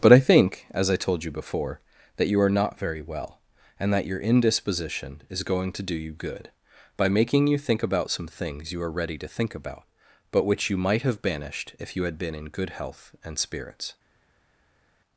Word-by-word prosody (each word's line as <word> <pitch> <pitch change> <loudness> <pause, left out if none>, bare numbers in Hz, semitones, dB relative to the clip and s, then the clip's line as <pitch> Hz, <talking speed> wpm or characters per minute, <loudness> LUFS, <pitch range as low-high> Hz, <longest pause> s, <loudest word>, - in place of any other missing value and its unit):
But - - +10
I 125 - +15
think, 100 -7 +6
as 95 0 +1
I 95 - +4
told 90 -3 -1
you 80 - -5
before, 75 +2 -5 0.4
that - - +3
you 100 0 +3
are 100 - +6
not 100 +1 +1
very 80 -6 -4
well, - - -9 0.4
and 100 +1 +1
that 100 -2 +1
your 95 0 -3
indisposition 100 - +1
is 95 +1 -3
going 95 0 -1
to 100 - -6
do 90 -3 -3
you 80 0 -6
good 80 - -9 0.5
by 95 - +4
making 115 +8 +4
you 145 0 +3
think 115 -5 0
about 95 -5 0
some 85 - -2
things 80 -1 -7
you 85 -1 -5
are 85 -1 -3
ready 85 -2 -4
to - - -8
think 115 -3 -3
about, 75 - -10 0.5
but - - +4
which 100 +1 +1
you 95 - +1
might 100 +6 +2
have 120 -6 0
banished 75 -7 -4
if - - -10
you 90 - -1
had 85 -3 -3
been 80 -1 -5
in 75 0 -10
good 90 +4 -5
health - - -11
and - - -11
spirits. - - -4
95 Hz, 205 wpm, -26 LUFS, 80-100 Hz, 0.5 s, I